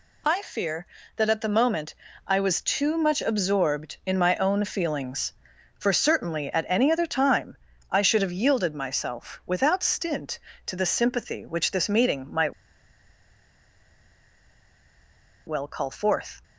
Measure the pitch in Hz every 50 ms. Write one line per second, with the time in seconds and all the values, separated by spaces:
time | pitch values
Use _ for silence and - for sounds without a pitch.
0 | _ _ _ _ - 294 339 392 403 - - 233 185 156 156 165 180 _ - -
1 | - - _ - 220 208 220 214 - 214 208 220 240 254 202 160 151 - - _
2 | - - - - _ - 190 196 196 196 185 - - - - - 285 302 320 330
3 | 311 302 294 - - - 220 208 185 190 202 196 180 151 147 147 151 - - -
4 | _ 190 190 190 180 175 180 - 190 196 202 202 208 - - 202 170 160 151 143
5 | 135 127 135 - - - _ - _ - - - _ _ _ _ - 202 185 -
6 | - - - - - 175 160 151 147 139 - 165 - - 185 196 254 294 320 320
7 | 339 330 - 262 269 285 226 147 107 90 - - - - - - - _ - 196
8 | 202 - - 208 196 180 180 185 220 277 285 240 190 160 151 147 135 131 135 -
9 | - 139 123 120 - - - - _ - 185 175 269 294 349 359 - - - -
10 | - 339 302 190 151 - - - _ - - - _ - - 175 185 - - -
11 | 240 247 247 254 - - 131 104 98 127 160 170 - - - 185 - - 202 220
12 | 254 226 143 135 131 151 - 156 160 147 - _ _ _ _ _ _ _ _ _
13 | _ - _ _ _ _ _ _ _ _ _ _ _ _ _ _ _ _ _ _
14 | _ _ _ _ _ _ _ _ _ - _ _ _ _ _ _ _ _ _ _
15 | _ _ _ _ _ _ _ _ _ - 156 139 143 - - - 147 135 - -
16 | - 208 190 - - - - - - _ _